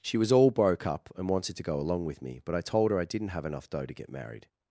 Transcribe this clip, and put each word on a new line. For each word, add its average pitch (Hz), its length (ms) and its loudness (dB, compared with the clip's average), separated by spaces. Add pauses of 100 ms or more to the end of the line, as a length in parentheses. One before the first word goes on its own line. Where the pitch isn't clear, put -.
She - 160 -4
was 110 140 2
all 131 200 8
broke 95 340 2
up 78 300 -4
and 92 140 -4
wanted 92 280 -2
to 78 60 -10
go 73 160 -2
along 85 260 -2
with 76 160 -6
me 64 220 -10
but 85 120 -4
I 87 60 0
told 110 300 2
her 98 80 2
I 87 60 -2
didn't 107 240 -6
have 85 160 -6
enough 73 240 -8
dough 69 160 -6
to 64 80 -12
get 62 160 -14
married. 57 380 -12 (240)